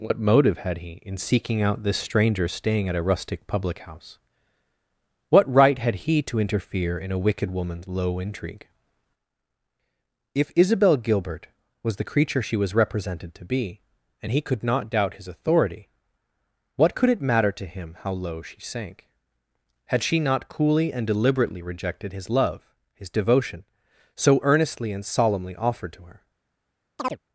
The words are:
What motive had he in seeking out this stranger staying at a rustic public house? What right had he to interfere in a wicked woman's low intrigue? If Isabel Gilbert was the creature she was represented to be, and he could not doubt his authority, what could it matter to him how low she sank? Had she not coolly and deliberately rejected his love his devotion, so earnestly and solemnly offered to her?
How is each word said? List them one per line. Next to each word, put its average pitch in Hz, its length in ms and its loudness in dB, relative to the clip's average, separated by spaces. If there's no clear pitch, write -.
What 113 160 -6
motive 110 400 4
had 87 220 -6
he 85 140 -12
in 98 140 -8
seeking 113 440 0
out 104 220 0
this 101 140 0
stranger 104 500 0
staying 104 420 -2
at 87 60 -2
a 85 80 -2
rustic 92 420 -2
public 95 320 -4
house? - 400 -18
What 160 240 6
right 135 240 6
had 113 320 -2
he 156 140 2
to - 160 -2
interfere 95 580 0
in 92 140 -6
a 92 80 0
wicked 98 320 0
woman's 87 360 -4
low 90 300 -2
intrigue? 95 480 -8
If 147 220 0
Isabel 185 420 4
Gilbert 101 520 -2
was 110 140 -2
the - 120 -4
creature 143 320 0
she - 160 -2
was 98 180 0
represented 95 600 -2
to 95 100 -16
be, 110 360 -6
and 110 80 -6
he 135 100 0
could 123 220 -4
not 117 260 -2
doubt 104 280 0
his 92 120 -16
authority, 107 600 0
what - 180 4
could 247 160 2
it 220 100 0
matter 113 340 2
to 98 120 -10
him 82 380 -12
how 98 80 -2
low 85 320 -6
she - 160 -18
sank? - 480 -12
Had - 180 0
she 165 160 0
not 135 280 0
coolly 151 460 2
and 117 140 -2
deliberately 107 560 0
rejected 90 480 -6
his 95 180 -10
love 117 320 0
his - 160 -16
devotion, 113 540 0
so 139 300 4
earnestly 143 480 0
and 101 120 -6
solemnly 98 520 0
offered 110 400 -4
to 90 100 -20
her? - 220 -20